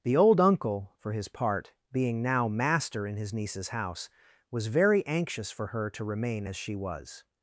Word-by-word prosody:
The 125 +3 +2
old 210 +1 +9
uncle, 110 - +3
for 105 - -7
his 105 -2 -4
part, - - -3 0.2
being 125 -3 0
now 125 -2 +2
master 125 0 +1
in 105 0 -6
his 105 0 -6
niece's 100 -4 -5
house, 105 -7 -5 0.4
was 115 -2 -4
very 195 - +5
anxious 150 - -2
for 105 - -6
her 110 -1 -4
to 110 - -8
remain 105 0 -3
as 95 -1 -8
she 105 - -6
was. 95 -6 -8
110 Hz, 185 wpm, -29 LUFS, 105-130 Hz, 0.4 s, old